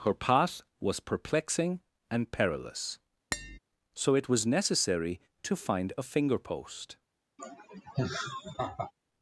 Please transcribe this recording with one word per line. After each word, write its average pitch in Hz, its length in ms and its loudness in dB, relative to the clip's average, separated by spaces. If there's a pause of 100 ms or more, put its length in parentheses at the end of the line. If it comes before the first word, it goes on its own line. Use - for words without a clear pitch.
Her 101 140 4
path 143 460 4 (180)
was - 200 0
perplexing 165 800 0 (300)
and 117 220 0
perilous, 71 680 -2 (960)
so 139 200 2
it 135 140 2
was 117 160 4
necessary 95 760 2 (220)
to - 160 -2
find 95 400 -2
a 131 60 -6
finger 143 340 2
post. - 600 -8 (2250)